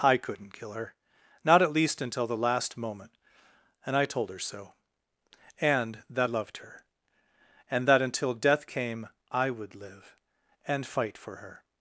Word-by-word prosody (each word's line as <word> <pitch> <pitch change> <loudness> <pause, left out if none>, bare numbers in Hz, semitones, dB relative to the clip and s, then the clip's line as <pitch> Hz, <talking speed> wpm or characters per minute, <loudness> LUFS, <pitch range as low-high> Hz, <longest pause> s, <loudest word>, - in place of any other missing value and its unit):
I 135 -2 +8
couldn't 100 -4 -10
kill 105 - -12
her 115 -1 -9 0.5
not 170 +3 +9
at 170 -5 +4
least 155 -1 +2
until 120 -2 -2
the 120 -1 -3
last 120 +2 0
moment; 110 -4 -9 0.7
and 135 - -2
I 140 0 +5
told - - -4
her - - -12
so, - - -7 0.9
and 120 -7 +1
that 125 -1 +1
loved 115 -3 -4
her, - - -18 0.9
and 125 +2 -1
that 135 -1 +8
until 130 0 -1
death 145 +5 +3
came, 115 -4 -5 0.2
I 130 +1 +1
would 105 -6 -10
live 100 -1 -18 0.5
and 140 -2 -2
fight 110 -3 -3
for - - -14
her. - - -17
125 Hz, 165 wpm, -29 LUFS, 110-140 Hz, 0.9 s, not